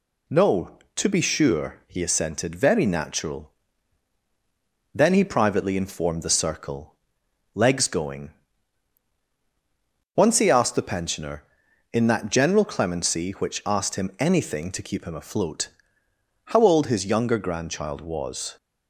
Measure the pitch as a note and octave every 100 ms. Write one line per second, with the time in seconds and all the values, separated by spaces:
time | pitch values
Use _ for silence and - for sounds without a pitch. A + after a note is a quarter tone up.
0 | _ _ _ D3 G3 G2+ D#2+ - _ -
1 | G#3+ G3 C3+ - D3 D#2 C#2 - _ F2+
2 | E2+ - D#2+ D#2+ F2 F2 C#3 A#3 A#2+ E2
3 | C#2 - E2 C#2+ D2+ _ _ _ _ _
4 | _ _ _ _ _ _ _ _ _ G2+
5 | D#3 F#3+ F#3+ C3 G#2+ F#2+ F#2+ F#2+ F#2+ -
6 | E2+ E2 E2 - E2 D#2 - C#2 D2 _
7 | _ _ _ _ _ F#2+ A#2 C3+ - F2+
8 | D2 C#2 C#2+ _ _ _ _ _ _ _
9 | _ _ _ _ _ _ _ _ _ _
10 | _ - G#3+ A3+ G#3 B2+ A#2+ - - F#2
11 | E2 - D2 D2 _ _ _ _ _ A#2
12 | A2+ A2 G#2 B2 D3 G#3 G3+ - G2 F2
13 | - E2+ F2+ G2 F#2 - G2+ G2+ - -
14 | F#2+ - D#3+ F3+ - D2+ F2 - - -
15 | F#2 D#2 - A2 E2+ D2 - _ _ _
16 | _ _ _ _ - A3+ G#3+ D#3+ B2 A2
17 | F#2+ A2 A#2+ A2+ F#2 E2 E2 - D2+ C#2
18 | D#2+ D#2+ C2 B1+ - - _ _